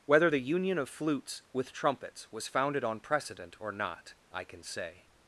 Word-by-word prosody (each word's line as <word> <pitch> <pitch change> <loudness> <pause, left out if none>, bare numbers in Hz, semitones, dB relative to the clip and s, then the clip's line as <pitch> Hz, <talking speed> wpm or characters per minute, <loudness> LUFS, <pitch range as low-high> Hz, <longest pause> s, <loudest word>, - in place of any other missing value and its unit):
Whether 155 +4 +9
the 145 -3 +4
union 180 +8 +1
of 135 -5 0
flutes 150 -3 -2
with 130 0 -2
trumpets - - -1
was 110 - -5
founded 140 +1 +2
on 110 -1 0
precedent 135 - -2
or 105 -1 -4
not 100 0 -5 0.2
I - - -5
can - - -17
say. - - -7
135 Hz, 180 wpm, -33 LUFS, 110-150 Hz, 0.2 s, Whether